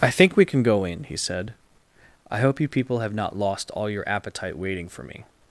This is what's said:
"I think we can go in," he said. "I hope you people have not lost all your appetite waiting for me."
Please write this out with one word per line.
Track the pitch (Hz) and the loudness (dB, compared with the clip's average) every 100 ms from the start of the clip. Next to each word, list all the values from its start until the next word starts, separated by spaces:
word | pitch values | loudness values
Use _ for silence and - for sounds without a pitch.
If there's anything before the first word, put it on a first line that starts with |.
"I | 135 | 2
think | - 185 | 6 6
we | 208 | 8
can | 190 139 | 4 4
go | 117 104 | 4 4
in," | 92 85 | 0 -6
he | 76 | -8
said. | 78 - 90 104 - _ _ _ _ - _ _ | -8 -6 -6 -6 -12 _ _ _ _ -20 _ _
"I | 120 | 0
hope | 131 135 | 2 2
you | 147 | 0
people | 135 123 120 | 0 0 -2
have | 110 | -2
not | 107 98 98 | -2 -4 0
lost | 98 98 - | -2 -2 -6
all | - 107 | -6 -4
your | 101 - | -4 -4
appetite | 101 104 - 95 80 | -4 -4 -8 -8 -6
waiting | 95 92 85 | -6 -6 -8
for | - | -14
me." | 65 - - _ _ | -16 -16 -20 _ _